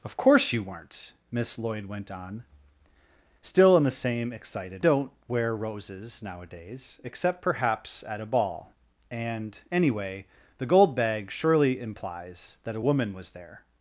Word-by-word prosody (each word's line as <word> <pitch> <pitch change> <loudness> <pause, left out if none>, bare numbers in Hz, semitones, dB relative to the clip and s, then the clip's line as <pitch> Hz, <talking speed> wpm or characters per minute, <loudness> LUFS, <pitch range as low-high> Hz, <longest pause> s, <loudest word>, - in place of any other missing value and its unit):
"Of - - -13
course 275 +1 +7
you 115 -3 -1
weren't!" 85 -6 -12 0.2
Miss 120 -1 -3
Lloyd 110 -2 -5
went 100 0 -10
on, 95 +4 -11 1.0
still 185 -1 +7
in 160 - +4
the 135 - +2
same 120 -2 -2
excited 95 -3 -9
don't 140 -5 +3 0.2
wear 115 -1 -1
roses 110 0 -8
nowadays, 90 +5 -12
except 180 +9 -2
perhaps 125 -11 -1
at 110 -1 -7
a 110 - -9
ball; - - -1 0.4
and, 115 -3 -7
anyway, 105 - 0 0.3
the 130 - -6
gold 185 -4 +7
bag 110 -5 -1
surely 150 -5 +3
implies 90 -6 -9
that 115 - -6
a 110 - -5
woman 125 -4 +1
was 95 -2 -12
there!" 90 -1 -18
115 Hz, 150 wpm, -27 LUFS, 100-130 Hz, 1.0 s, course